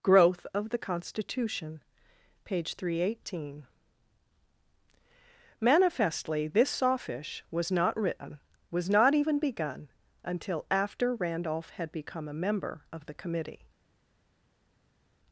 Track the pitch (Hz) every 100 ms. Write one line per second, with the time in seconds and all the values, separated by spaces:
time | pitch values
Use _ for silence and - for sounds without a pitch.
0 | - 190 175 185 - 202 214 233 - 175
1 | - - 208 - 226 - 156 160 _ _
2 | _ _ _ _ - 180 160 - 180 165
3 | 185 226 - 175 147 147 139 _ _ _
4 | _ _ _ _ _ _ _ _ _ _
5 | _ _ - - - _ 226 320 370 -
6 | 185 - - 151 156 185 277 - 254 254
7 | - 127 151 - _ 165 170 180 180 -
8 | 196 - 143 147 _ _ _ 170 175 208
9 | 254 294 294 294 294 220 151 139 147 _
10 | _ _ - 175 - 165 - 190 202 -
11 | 247 233 175 165 170 160 - - 160 160
12 | - 170 151 151 180 214 - 147 _ 165
13 | - 147 175 165 156 - - _ _ _
14 | _ _ _ _ _ _ _ _ _ _
15 | _ _ _